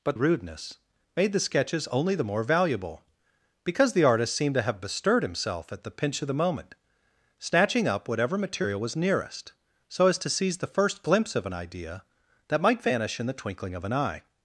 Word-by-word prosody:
But 145 -5 -1
rudeness 120 - -2 0.4
made 200 +5 +2
the 195 - +1
sketches 155 +1 0
only 145 +11 +1
the - - -1
more 105 +1 -2
valuable; 130 - 0 0.6
because 250 +9 +3
the 180 - +4
artist 120 -4 +4
seemed 145 -1 0
to 125 - +3
have 115 -4 -3
bestirred 100 0 +1
himself - - -4
at - - -12
the - - -9
pinch 145 -1 -3
of 150 - -6
the 135 - -2
moment, 170 +5 -2 0.6
snatching 200 +5 +3
up - - -2
whatever 120 +9 0
material 180 - -2
was 115 +3 -4
nearest, 180 +3 -2 0.4
so 185 +1 +4
as 185 -1 +2
to 155 -5 -4
seize 185 +3 0
the - - -4
first 200 0 0
glimpse 195 +7 +2
of - - -2
an 95 - -6
idea 85 +1 -10 0.5
that 150 - +1
might 225 +5 +4
vanish 115 - 0
in 120 - -3
the 130 0 -5
twinkling 95 -3 -8
of 90 - -10
an 100 - -4
eye. 130 - -2
145 Hz, 200 wpm, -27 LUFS, 110-185 Hz, 0.6 s, the